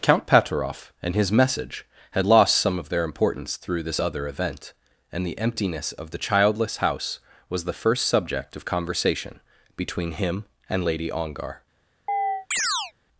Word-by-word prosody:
Count - - +5
Pateroff - - +3
and 90 +2 -3
his 105 -2 +2
message 130 +4 +2 0.3
had 95 - +1
lost 110 +3 +8
some 90 - +3
of - - -9
their 85 - 0
importance 80 -3 -1
through 85 -2 -4
this 80 -1 -2
other 70 0 -2
event, 70 - -5 0.4
and 90 +2 -3
the 85 - -5
emptiness 100 -8 -2
of 80 0 -12
the - - -6
childless 105 +1 +2
house - - -1 0.3
was 90 -1 -3
the - - -4
first 115 +3 +2
subject - - 0
of - - -12
conversation 90 0 -1 0.4
between 85 -1 -4
him 95 +5 -3 0.2
and 95 -2 -1
Lady 80 -1 -1
Ongar. 80 -3 -6
90 Hz, 150 wpm, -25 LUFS, 80-105 Hz, 0.4 s, lost